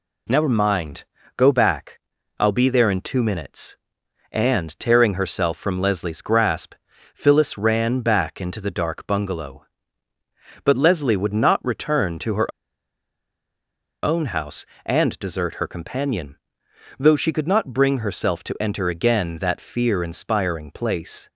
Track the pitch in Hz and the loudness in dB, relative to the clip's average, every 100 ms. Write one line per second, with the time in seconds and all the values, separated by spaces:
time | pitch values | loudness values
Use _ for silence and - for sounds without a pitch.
0 | _ _ - 135 156 110 104 98 78 69 | _ _ -2 0 2 2 2 0 -2 -10
1 | - _ _ - 135 123 104 73 - - | -18 _ _ 4 4 6 2 2 -8 -20
2 | _ _ _ _ 107 101 127 123 113 92 | _ _ _ _ 0 4 2 4 4 2
3 | - 131 113 90 71 - - - _ _ | -2 -2 0 -2 -6 -6 -6 -8 _ _
4 | _ _ _ - 120 113 82 - 117 120 | _ _ _ -2 0 0 -4 -6 2 4
5 | 117 95 92 - 85 80 101 92 98 95 | 4 2 -2 0 -2 0 -2 0 0 0
6 | 87 78 - 113 104 80 - - _ _ | -4 -6 0 2 2 -2 -8 -16 _ _
7 | _ _ 143 147 151 - 110 113 117 127 | _ _ 4 4 2 0 0 0 0 0
8 | 117 104 80 - 90 101 98 92 82 80 | 0 0 0 -4 -6 -4 -4 -2 -4 -6
9 | - 101 98 85 71 67 _ _ _ _ | -4 -2 -2 -6 -8 -12 _ _ _ _
10 | _ _ _ _ - - - 123 156 175 | _ _ _ _ -20 -2 0 4 4 4
11 | 139 101 101 104 139 190 - 113 - 151 | 2 2 0 2 2 0 -2 -4 -2 0
12 | 92 82 117 101 - _ _ _ _ _ | 0 -2 -4 -2 -2 _ _ _ _ _
13 | _ _ _ _ _ _ _ _ _ _ | _ _ _ _ _ _ _ _ _ _
14 | 101 165 139 87 73 - - - - 135 | -2 -2 -2 -4 -6 -8 -10 -12 -2 0
15 | 147 - 95 92 87 - 85 87 82 131 | 0 -2 -6 -2 -4 -4 -6 -6 -8 -4
16 | 143 101 71 69 _ _ _ _ - - | -2 -4 -6 -14 _ _ _ _ -20 2
17 | 143 151 - 156 143 208 - 120 139 135 | 2 4 0 -2 0 -2 0 0 0 2
18 | 107 - 101 87 - - 107 104 90 85 | -4 -2 -2 -2 -6 -4 -4 -2 -4 0
19 | 117 113 87 80 92 87 - 120 120 95 | 0 0 -2 -2 -2 -4 -6 -2 0 0
20 | 85 82 - 107 92 82 76 - 117 90 | -2 -6 -2 -2 0 -4 -8 -6 -4 -4
21 | 85 - - | -4 -10 -10